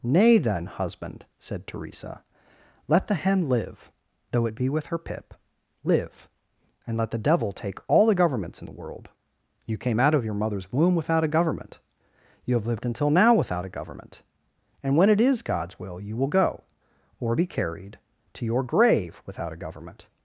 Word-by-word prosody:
"Nay, 205 - +6
then, 105 - -1
husband," - - -8
said - - -8
Teresa; - - -9 0.6
"let 170 +6 +3
the 210 - +1
hen 190 -2 +1
live, 120 -3 -3 0.4
though 120 -1 +1
it 110 - -4
be 130 +3 -1
with 155 +1 -2
her 165 - -3
pip, 165 - -11 0.5
live, - - -1 0.6
and 115 - -4
let 115 -1 -1
the 115 - -3
devil 115 -3 +1
take 100 -1 -8
all 210 - +6
the 220 - +5
governments 140 - 0
in - - -11
the - - -13
world; - - -13 0.6
you 110 - -3
came 120 0 -1
out 145 +4 +5
of 140 -6 +3
your 110 -2 -4
mother's 100 -3 -4
womb 165 +8 +3
without 165 -1 +1
a 155 0 -1
government, 160 -1 -1 0.7
you 125 - 0
have 115 -1 0
lived 120 +1 -3
until 120 +5 0
now 210 +10 +7
without 90 - 0
a - - -9
government, - - -12 0.6
and 135 +2 +1
when 195 +5 +7
it 210 0 +5
is 250 -1 +4
God's 85 - -4
will 90 -1 -10
you 105 +2 -8
will 135 +3 0
go, 190 +5 +1 0.6
or 115 -1 -1
be 170 +6 +1
carried, 95 - -6 0.4
to - - -9
your 120 +3 0
grave 220 - +2
without - - -7
a - - -15
government. - - -13
130 Hz, 185 wpm, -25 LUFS, 110-170 Hz, 0.7 s, now